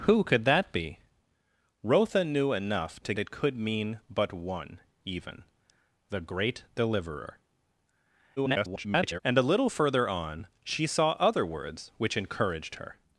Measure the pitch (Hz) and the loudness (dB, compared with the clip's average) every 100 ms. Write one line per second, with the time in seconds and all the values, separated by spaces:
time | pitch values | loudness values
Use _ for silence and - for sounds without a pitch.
0 | - 220 - 120 113 156 - 90 80 - | 6 4 6 4 6 4 2 -4 -4 -10
1 | _ _ _ _ _ _ _ _ 104 156 | _ _ _ _ _ _ _ _ 4 4
2 | 220 196 170 147 139 104 101 101 82 - | 4 2 2 0 2 0 0 -2 -2 -8
3 | - 104 101 - 147 127 110 110 107 110 | -6 -4 -4 -2 -4 -2 -4 -2 -4 -8
4 | _ 104 104 90 87 90 82 - _ _ | _ -2 -2 -2 -6 -8 -8 -16 _ _
5 | - 87 - - - _ _ _ _ _ | -10 -8 -10 -16 -20 _ _ _ _ _
6 | _ 101 82 92 110 127 - - 113 107 | _ -8 -4 -2 -2 -2 -10 -2 0 0
7 | 85 73 - - _ _ _ _ _ _ | -2 -10 -12 -18 _ _ _ _ _ _
8 | _ _ _ - 135 104 101 95 104 101 | _ _ _ -2 0 0 -2 -6 0 0
9 | - 87 131 127 127 202 269 - 147 131 | 0 -2 2 4 4 4 2 2 2 2
10 | 113 92 80 78 - _ - - 156 - | 0 -2 -4 -8 -12 _ -10 -4 -2 2
11 | 156 - 185 202 92 80 69 80 - _ | 2 2 2 2 -2 -4 -8 -10 -16 _
12 | 110 110 98 - 101 80 78 - - - | -2 -2 -4 -2 -2 -2 -8 -14 -16 -18
13 | _ | _